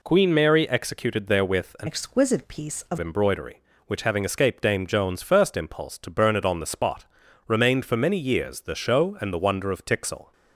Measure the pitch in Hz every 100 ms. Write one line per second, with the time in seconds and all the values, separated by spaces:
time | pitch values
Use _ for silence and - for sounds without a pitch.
0 | - 175 190 156 151 160 160 123 - -
1 | 120 110 101 101 95 92 - - - -
2 | - - 269 - - - 151 - - 170
3 | 82 92 101 85 62 - _ _ _ 101
4 | 113 104 98 - 135 - 110 98 92 110
5 | 95 90 - 196 190 95 78 - 71 -
6 | - 87 107 104 92 85 92 - 113 -
7 | - _ _ _ - 110 120 131 - 117
8 | 151 196 131 104 65 60 - 80 - 127
9 | 180 202 101 87 98 95 98 92 - 117
10 | - - - _ _